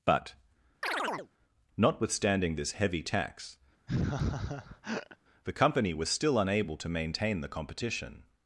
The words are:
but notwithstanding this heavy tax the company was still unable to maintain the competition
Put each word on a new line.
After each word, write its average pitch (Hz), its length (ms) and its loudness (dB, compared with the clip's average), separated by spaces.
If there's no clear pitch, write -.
but - 280 2
notwithstanding 101 760 4
this 73 180 -4
heavy 90 320 0
tax - 540 -4
the 92 80 -4
company 131 400 4
was 78 160 -2
still 143 300 2
unable 95 380 2
to - 120 -8
maintain 85 520 -2
the 71 80 -6
competition - 760 -8